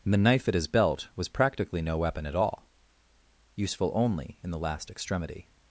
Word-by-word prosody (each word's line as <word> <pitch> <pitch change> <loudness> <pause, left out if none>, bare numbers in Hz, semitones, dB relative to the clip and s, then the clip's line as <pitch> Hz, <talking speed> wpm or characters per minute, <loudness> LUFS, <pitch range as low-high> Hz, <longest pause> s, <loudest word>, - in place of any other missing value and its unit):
The 100 +1 +3
knife 120 +6 +5
at 115 - +3
his 85 -3 +1
belt 80 - +3
was - - -4
practically 85 - +1
no 80 0 -2
weapon 80 -2 -2
at 75 - -6
all, - - 0 0.9
useful 100 -1 -1
only 110 - 0
in 90 - -7
the 85 - -4
last 80 -1 -5
extremity. 90 -5 -6
85 Hz, 180 wpm, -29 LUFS, 80-100 Hz, 0.9 s, knife